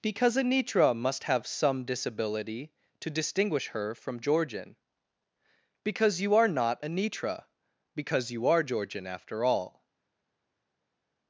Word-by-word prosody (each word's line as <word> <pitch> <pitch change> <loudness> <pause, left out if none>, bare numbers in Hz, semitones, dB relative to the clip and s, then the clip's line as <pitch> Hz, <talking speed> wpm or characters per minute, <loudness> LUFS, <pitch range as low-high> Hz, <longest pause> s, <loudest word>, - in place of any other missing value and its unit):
Because 225 +3 +2
Anitra 255 - +4
must 130 +3 -2
have 130 -5 +1
some 135 -3 0
disability 115 +1 -4 0.3
to 160 - -5
distinguish 155 0 0
her 105 0 -4
from 120 +1 -8
Georgian? 150 -1 -1 1.1
Because 210 -3 +2
you 205 +1 +1
are 225 +2 +8
not 125 - 0
Anitra? 180 +8 -3 0.5
Because 130 -4 -2
you 120 +1 -3
are 165 0 +6
Georgian 100 -7 -4
after 95 +5 -7
all?" 125 -7 0
140 Hz, 115 wpm, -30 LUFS, 115-195 Hz, 1.1 s, are